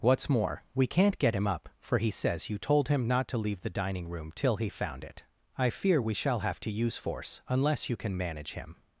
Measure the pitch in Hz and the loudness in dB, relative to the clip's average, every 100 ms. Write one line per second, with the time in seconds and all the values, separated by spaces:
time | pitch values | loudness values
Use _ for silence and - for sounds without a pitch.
0 | - 131 - 127 90 73 _ 127 131 - | 4 2 4 2 2 -4 _ 0 2 4
1 | 202 - 127 104 104 85 - _ - 117 | 4 4 2 2 0 -2 -6 _ -2 0
2 | 110 - 123 85 - 104 - 147 131 143 | 2 0 0 -2 -4 -4 2 2 4 0
3 | 117 127 131 120 107 101 107 95 95 92 | 2 0 0 -2 -2 -2 -4 -2 -2 -4
4 | 85 85 78 - 135 101 107 - 80 65 | -4 -6 -6 0 0 2 -2 -2 -6 -6
5 | - - - _ _ - 127 - 196 160 | -12 -14 -20 _ _ -2 -2 2 2 2
6 | 113 107 143 117 101 90 - 104 117 - | 2 0 0 0 0 -2 -4 0 -2 -2
7 | 101 67 - - - 127 143 147 - 127 | -4 -4 -6 -8 -2 2 2 0 -2 -4
8 | - 92 87 78 73 - - - _ _ | -2 -2 -2 -4 -8 -8 -10 -14 _ _